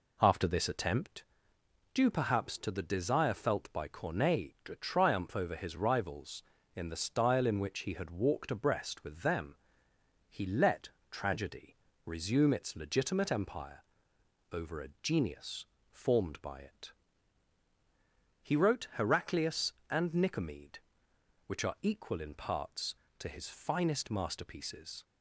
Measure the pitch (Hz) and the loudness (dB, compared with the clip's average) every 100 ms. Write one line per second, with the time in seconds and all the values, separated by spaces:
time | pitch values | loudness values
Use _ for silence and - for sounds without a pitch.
0 | _ _ 104 - 90 87 - - 90 110 | _ _ 6 6 2 2 0 -2 0 0
1 | 196 - _ _ _ _ _ _ _ - | -2 -14 _ _ _ _ _ _ _ 2
2 | 262 - 135 120 - - - 95 85 95 | 2 2 2 2 0 -6 -4 -4 -2 -2
3 | 90 143 147 110 - 104 - 87 76 - | 2 2 2 2 0 0 -2 -6 -6 -8
4 | 90 85 147 143 73 _ - - - 180 | -4 0 2 2 -2 _ -14 -10 -2 4
5 | 185 101 87 104 87 85 92 80 107 127 | 4 4 0 -4 -4 -4 -6 0 2 2
6 | 85 71 69 - _ _ _ - 85 82 | 0 -10 -12 -14 _ _ _ -8 -6 -4
7 | - - 120 131 123 101 98 - - 90 | -4 2 4 4 4 2 -2 -4 -6 -6
8 | 90 87 127 - - 107 143 - - - | -6 0 2 0 -4 -2 0 0 -4 -10
9 | - 78 131 165 73 - _ _ _ _ | -12 -2 0 0 -4 -14 _ _ _ _
10 | _ _ _ - 95 107 190 85 - _ | _ _ _ -6 -2 4 4 2 -8 _
11 | _ - 101 95 101 - - _ _ _ | _ -4 -2 0 -4 -8 -18 _ _ _
12 | - 82 87 131 147 117 - - 76 127 | -8 -6 2 6 6 4 -2 -10 -2 -2
13 | - 190 196 113 95 82 69 71 _ _ | 0 0 2 0 -2 -6 -10 -14 _ _
14 | _ _ _ _ _ 87 80 80 69 - | _ _ _ _ _ -8 -6 -8 -10 -8
15 | - 160 107 69 - - - _ _ - | 0 2 0 -4 -12 -12 -14 _ _ -4
16 | - 120 87 71 - 69 69 _ - _ | 2 4 2 -6 -10 -12 -16 _ -20 _
17 | _ _ _ _ _ _ _ _ _ _ | _ _ _ _ _ _ _ _ _ _
18 | _ _ _ _ - 147 196 240 - - | _ _ _ _ 0 4 6 4 -2 -2
19 | 107 165 - 170 160 - - - _ 151 | 2 2 2 0 0 -2 -6 -6 _ -2
20 | 175 165 180 - 80 73 71 - _ _ | 0 2 0 0 -6 -8 -16 -20 _ _
21 | _ _ _ _ - 98 98 - 196 214 | _ _ _ _ -8 -2 -2 0 -2 -2
22 | - 90 78 - - 80 73 - - - | -4 -4 -4 -6 -2 -2 -2 -6 -8 -8
23 | _ _ - - - - - 160 170 143 | _ _ -10 -8 -12 -8 -2 0 0 0
24 | - 104 90 - - 71 - - 78 - | -2 -2 -2 -4 -10 -10 -10 -12 -14 -16
25 | _ _ | _ _